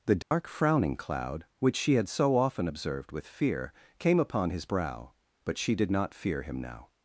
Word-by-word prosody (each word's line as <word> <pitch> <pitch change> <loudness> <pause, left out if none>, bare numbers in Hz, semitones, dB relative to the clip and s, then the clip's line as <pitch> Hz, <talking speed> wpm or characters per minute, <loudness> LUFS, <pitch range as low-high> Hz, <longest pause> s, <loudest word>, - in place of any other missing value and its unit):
The 105 - +6
dark 155 - -1
frowning 150 - +3
cloud, 70 +8 -6
which 130 -1 +4
she 145 - +3
had 110 -8 +3
so 140 -4 +3
often 125 -8 +2
observed 75 -4 -5
with - - -8
fear, 65 0 -2 0.3
came 170 0 +5
upon 105 - 0
his 85 -5 -5
brow; 80 -6 -4 0.3
but - - -2
she - - +1
did - - +1
not 100 0 0
fear - - -3
him 65 - -7
now. 60 -1 -11
95 Hz, 195 wpm, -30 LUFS, -, 0.3 s, The